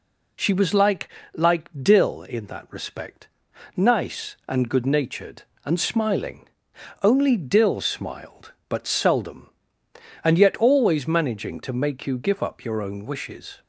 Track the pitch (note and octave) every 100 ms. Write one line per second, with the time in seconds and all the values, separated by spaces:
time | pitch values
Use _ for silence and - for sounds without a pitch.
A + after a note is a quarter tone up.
0 | _ _ _ - - F#3+ F#3+ G3+ G3+ G3
1 | - - - - E3 F3 - C#3+ C3+ G#3
2 | B2+ D2+ F2+ A#2 G2+ G2 - - - -
3 | - _ - _ _ - - - G#3 A3
4 | C3 - - - - C3 A#2+ C3 B2 D3
5 | B2+ - - - - _ - E3+ - A3+
6 | G#3+ E3+ D2+ C2+ - _ _ - - -
7 | G3+ C4+ C#4+ A3+ C3 G3+ A3 A2 - -
8 | F#2 B1+ - - - _ _ A2+ - -
9 | F#3+ C3+ F2 - C2 _ _ _ _ -
10 | - - E3 E3 G3 - A#3+ C#4+ A3 D#3
11 | B2+ E3 D3 G#2+ G#2 - - B2 D3 C3+
12 | - B2+ G3 G3 G2 - A#2 A2 G2+ G2+
13 | A2 C#3+ - C#2+ - -